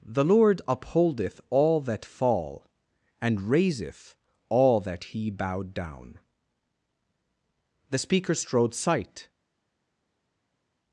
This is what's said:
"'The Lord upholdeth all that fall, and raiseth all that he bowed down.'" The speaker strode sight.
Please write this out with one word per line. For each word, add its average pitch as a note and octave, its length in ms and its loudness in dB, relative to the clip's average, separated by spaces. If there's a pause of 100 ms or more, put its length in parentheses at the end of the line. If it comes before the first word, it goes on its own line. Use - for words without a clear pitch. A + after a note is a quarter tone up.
"'The C3 220 0
Lord G#3 400 4
upholdeth C3 840 0
all D#3 320 2
that A#2 240 -4
fall, F#2 600 -2 (540)
and G#2+ 300 -2
raiseth C3+ 640 -2 (320)
all B2 320 4
that F#2 240 -8
he A2 260 -6
bowed F#2+ 440 -6
down.'" C#2+ 440 -10 (1700)
The C3+ 80 -4
speaker F#3 360 -2
strode A#2 400 0
sight. - 540 -4 (1600)